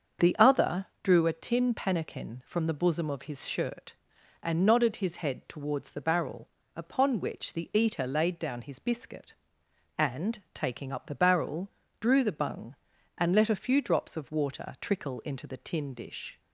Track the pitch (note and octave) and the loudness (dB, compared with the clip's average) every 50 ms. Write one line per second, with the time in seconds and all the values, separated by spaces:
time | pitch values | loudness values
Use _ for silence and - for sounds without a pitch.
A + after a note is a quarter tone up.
0 | _ _ _ - F3+ F3+ - - A3 C4 C4+ - C#3 - D#3 F#3+ F#3+ _ _ _ | _ _ _ 4 4 4 6 8 6 6 8 6 2 2 0 -4 -6 _ _ _
1 | - F#3 F3+ E3+ D#3+ E3 D#3+ - - - A#3 B3 B3 B3 A3+ - - G3 F3+ E3 | 4 6 6 6 6 4 0 -2 -4 -2 0 2 2 0 0 0 0 0 0 0
2 | D#3+ - - B2+ B2 - A2+ B2+ - - - F3 D#3+ E3 D3+ C#3 E3+ F3+ D#3 E3 | -2 -4 -8 -8 -8 -8 -10 -12 -14 -4 -2 -2 0 0 0 2 2 2 2 2
3 | D#3+ D3+ C#3+ C3+ - - C#3+ - - - - - D3+ B2+ - - _ - - _ | -2 -2 -4 -6 -6 -10 -8 -8 -8 -6 -4 -2 -2 -4 -4 -10 _ -20 -20 _
4 | _ _ _ _ _ _ _ _ - E3+ E3 E3 F#3 G#3 A3+ A#3+ A#3+ A3+ - - | _ _ _ _ _ _ _ _ -4 -2 0 4 6 6 6 6 4 2 0 0
5 | G3+ E3+ - - - D3 C3 B2+ _ - - D#3 C#3+ D3 D3 C#3+ - - - D#3 | -4 -4 -4 -2 -4 -4 -4 -4 _ -14 -12 -8 -4 -2 -4 -4 -4 -8 -12 -4
6 | C3+ E3 E3 F3 D3+ - - A#2 A#2+ _ _ _ _ _ _ G3 - _ - - | 0 0 0 2 0 -4 -8 -10 -14 _ _ _ _ _ _ -12 -12 _ 2 2
7 | C4+ C#4+ B3+ F3+ C3 - - - - - - E3+ E3+ - - G#3+ A3+ A3 - - | 2 2 2 0 -2 -2 -4 -6 -10 -6 -6 -6 -6 0 2 2 2 2 0 -2
8 | C3 C3 C3+ D3+ E3 F3+ F3+ - E3+ C#3+ B2 A#2+ - D3 C3 - _ A#3+ A#3+ - | -4 -2 0 0 0 0 -2 -4 -6 -6 -6 -8 -10 -10 -14 -6 _ -4 -4 -4
9 | - _ - - - - - _ _ _ _ _ _ _ _ _ _ _ _ - | -6 _ -14 -14 -14 -16 -20 _ _ _ _ _ _ _ _ _ _ _ _ 0
10 | D#3 B2+ A#2+ C3+ E3+ G#3+ A3+ G3+ _ _ _ - - C3 B2 - C#3 C3 C3+ - | 0 0 0 -2 -4 -4 -4 -6 _ _ _ -4 -4 -4 -4 -6 -8 -8 -8 -8
11 | _ - C#3+ - F3+ F3+ F#3 E3+ C3 - C#3+ E3 F#3+ - _ _ _ _ _ _ | _ -10 0 2 4 4 4 2 0 -2 -4 -6 -6 -8 _ _ _ _ _ _
12 | - A#3 C4 C#4 B3+ A3 D3+ - D3 C#3 - - - - C#3+ _ _ _ _ _ | 2 2 4 4 2 0 0 -2 -2 -2 -2 -8 -12 -14 -16 _ _ _ _ _
13 | _ _ _ - F3+ F3 F3+ G#3 A3 A3 G#3+ - - - B3+ C#4+ B3+ - F3 C#3 | _ _ _ 0 0 4 4 4 4 4 0 -2 0 0 0 0 2 2 0 0
14 | - - - E3 C#3 - D#3 D#3 D3 C#3 - - - - C3 _ - - G3 - | 0 -4 -8 -8 -8 -4 -2 -2 -2 -2 -4 -8 -10 -10 -10 _ -2 -2 -2 -2
15 | - C#3+ B2+ B2 - C#3+ C#3 C3 - C3+ C3+ - _ - - D#3+ D3 C#3 B2+ A#2 | -2 -8 -8 -6 -6 -6 -8 -6 -8 -10 -12 -12 _ -4 -4 -4 -4 -4 -8 -10
16 | G2+ E2 - - - - - _ _ _ | -10 -10 -10 -12 -12 -14 -16 _ _ _